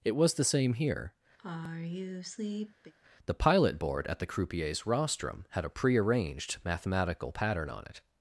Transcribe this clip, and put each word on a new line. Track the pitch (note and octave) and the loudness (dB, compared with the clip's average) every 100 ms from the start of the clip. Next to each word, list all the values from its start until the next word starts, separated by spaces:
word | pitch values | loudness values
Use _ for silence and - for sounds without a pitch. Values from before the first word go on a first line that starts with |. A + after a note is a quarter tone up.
It | - | 0
was | B2 E3 | 4 2
the | - | 4
same | C3+ C#3+ C3 | 2 4 2
here. | A#2+ D3 F2 - _ _ _ G3 E3 E3 E3 E3+ F3 F#3+ F#3 F3+ - G#3+ G#3 G#3+ _ D#3+ _ _ - - | 2 0 -2 -6 _ _ _ -12 -10 -8 -8 -8 -8 -8 -8 -10 -6 -6 -4 -8 _ -20 _ _ -12 -6
The | |
pilot | F#2+ D#3 F#3+ A#2 D2+ | 2 6 6 6 2
board | D#2 C#2 - | -2 -2 -4
at | - | -4
the | F2+ | -4
croupier's | - F2 E2+ D2+ D2+ G#2+ | -2 -2 -2 -2 -4 -2
rostrum | A#2 D3+ - - - F#2 | 0 0 -4 -6 -8 -6
had | - | -4
a | E2+ | -4
prearranged | - C3 B2 G2+ B2 D#2+ C2+ - - | 0 4 6 4 2 0 -6 -8 -6
mathematical | F2+ F2 F#2+ F#2 F2 F2 - | -2 -2 0 2 2 -2 -6
pattern | - G#2+ F2 D2 | -2 0 0 -4
on | G#1 | -8
it. | - - _ _ | -12 -18 _ _